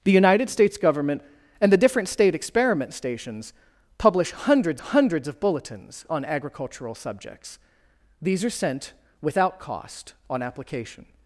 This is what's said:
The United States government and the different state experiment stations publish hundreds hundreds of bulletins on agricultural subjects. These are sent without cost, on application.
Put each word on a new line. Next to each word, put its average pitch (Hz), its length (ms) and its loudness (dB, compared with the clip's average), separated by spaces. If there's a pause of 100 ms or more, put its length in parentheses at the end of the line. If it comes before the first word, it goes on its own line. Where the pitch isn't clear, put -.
The 202 80 4
United 190 380 6
States - 280 2
government 147 440 0 (380)
and 202 120 4
the 196 60 6
different 233 320 2
state 196 240 2
experiment 170 600 -2
stations 117 600 -10 (460)
publish 185 320 2
hundreds 190 500 0
hundreds 170 500 0
of - 140 -10
bulletins 127 680 -4
on 143 160 -4
agricultural 135 680 -8
subjects. - 640 -14 (640)
These 190 220 -2
are 240 60 -2
sent 143 420 -6 (280)
without 185 380 0
cost, - 540 -12 (180)
on 127 120 -4
application. 123 640 -10 (180)